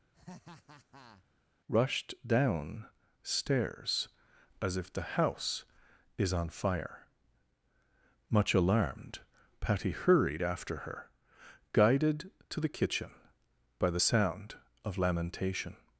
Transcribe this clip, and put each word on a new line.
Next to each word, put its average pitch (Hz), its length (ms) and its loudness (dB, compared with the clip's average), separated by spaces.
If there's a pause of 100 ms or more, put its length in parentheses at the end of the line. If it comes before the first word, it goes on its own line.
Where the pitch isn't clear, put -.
(1700)
rushed 127 460 0 (120)
down 107 640 0 (340)
stairs - 880 -2 (520)
as 92 160 -2
if 90 140 -6
the 87 100 -4
house - 640 -2 (520)
is 92 160 2
on 85 160 -2
fire. - 580 -4 (1200)
Much 104 240 4
alarmed, 95 680 2 (400)
Patty 98 320 0
hurried 87 500 2
after 87 360 -4
her, - 320 -12 (600)
guided 143 600 4 (180)
to - 100 -6
the 151 100 -2
kitchen - 420 -2 (680)
by 90 100 4
the 87 120 0
sound 101 560 2 (280)
of 95 140 -4
lamentation. 90 800 -2 (220)